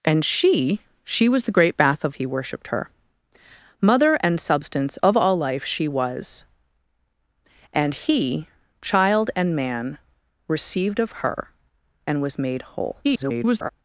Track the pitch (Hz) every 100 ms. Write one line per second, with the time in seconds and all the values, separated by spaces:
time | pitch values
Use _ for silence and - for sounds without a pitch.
0 | - 156 - - 359 262 131 208 _ _
1 | - - 233 262 226 190 170 - 143 143
2 | 147 - 131 135 135 - - 117 - _
3 | _ _ _ _ - - _ _ 196 247
4 | 302 311 175 170 - 147 - 143 139 -
5 | 185 214 190 185 139 135 - - 156 135
6 | 127 127 - - - _ _ _ _ _
7 | _ _ _ _ _ _ _ 151 147 143
8 | - 302 135 156 151 _ _ _ - 190
9 | 190 214 220 - 180 156 131 120 123 151
10 | _ _ _ _ - 156 - 185 196 202
11 | 226 - 127 - - _ _ _ _ _
12 | - 147 143 - 131 127 - - - -
13 | 285 269 139 233 226 233 - _